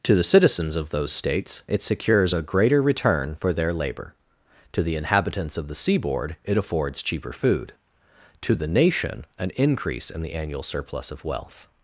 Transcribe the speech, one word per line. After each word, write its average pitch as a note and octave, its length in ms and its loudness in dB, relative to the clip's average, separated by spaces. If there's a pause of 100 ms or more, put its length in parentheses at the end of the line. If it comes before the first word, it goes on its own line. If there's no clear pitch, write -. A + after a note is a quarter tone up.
To - 120 6
the F2 80 4
citizens F2 520 4
of D#2 140 -6
those D2 220 -2
States - 560 -2
it - 160 -2
secures G2+ 500 2
a E2 100 0
greater A#2 400 2
return E2+ 540 0
for F#2 160 0
their E2 220 0
labor; C#2 400 -6 (580)
to F#2+ 100 0
the E2 140 0
inhabitants E2+ 640 0
of D2+ 100 -6
the D2+ 80 -8
seaboard E2 720 -2
it G#2 100 0
affords D2 460 -2
cheaper C2+ 320 -6
food; E2+ 400 0 (680)
to A2+ 160 2
the D#2 120 -4
nation, G2+ 580 2 (120)
an F#2 200 -4
increase B2 520 0
in E2 120 -6
the D#2+ 100 -6
annual D2+ 300 -6
surplus C#2+ 500 -6
of D#2 140 -12
wealth. A#1+ 420 -8 (160)